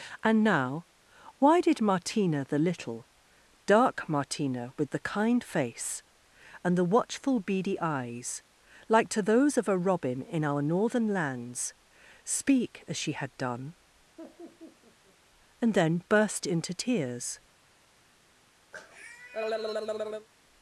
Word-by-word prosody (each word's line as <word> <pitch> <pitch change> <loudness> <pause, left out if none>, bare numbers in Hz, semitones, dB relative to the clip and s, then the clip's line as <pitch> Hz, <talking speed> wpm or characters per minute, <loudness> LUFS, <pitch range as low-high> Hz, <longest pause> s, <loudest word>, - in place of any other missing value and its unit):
And 220 -1 +5
now 160 -6 +2 0.5
why 310 +6 +7
did 325 -7 +2
Martina 190 - +1
the 145 0 -1
little, 145 -9 -3 0.6
dark 220 +3 +5
Martina 135 -4 -3
with 150 -3 -2
the 155 - -3
kind 225 +9 +1
face 135 -10 -4 0.6
and 180 0 +2
the 180 - +3
watchful, 245 +5 +1
beady 195 -1 -2
eyes, 125 -7 -4 0.4
like 225 +1 +5
to 220 - 0
those 250 +7 +4
of 245 - +1
a 200 -2 +3
robin 175 -9 -1
in 160 +3 -4
our 145 -1 0
northern 220 - +1
lands 130 - -3 0.5
speak 265 -7 +1
as 165 - -6
she 155 - -2
had 140 -2 -8
done, 130 +5 -6 1.9
and 230 -2 +3
then 170 -3 +3
burst 210 -1 +3
into 175 +1 -2
tears? 135 - -3
175 Hz, 110 wpm, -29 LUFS, 140-220 Hz, 1.9 s, why